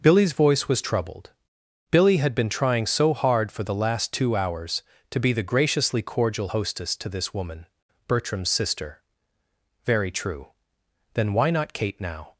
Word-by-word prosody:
Billy's 180 +2 +7
voice 145 -2 +4
was 130 -5 +2
troubled. - - -5 0.6
Billy 185 +3 +7
had 145 -3 +1
been 115 -3 0
trying 120 -1 +1
so 155 +7 +3
hard 120 -7 +1
for 110 - -6
the 100 - -4
last 110 +1 -1
two 125 -4 0
hours 85 -4 -2 0.3
to - - -2
be 125 -1 +2
the 115 -2 -2
graciously 130 +2 +2
cordial 110 -5 -2
hostess 105 +2 -3
to - - -8
this 95 -1 -4
woman 85 -4 -8 0.4
Bertram's 105 -7 -1
sister. - - -1 0.9
"Very 105 -6 +1
true. 90 -7 -6 0.7
Then 105 -2 0
why 150 +10 +3
not 155 -2 -1
'Kate' 105 -2 -4
now?" 85 -5 -9
115 Hz, 160 wpm, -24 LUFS, 95-135 Hz, 0.9 s, Billy's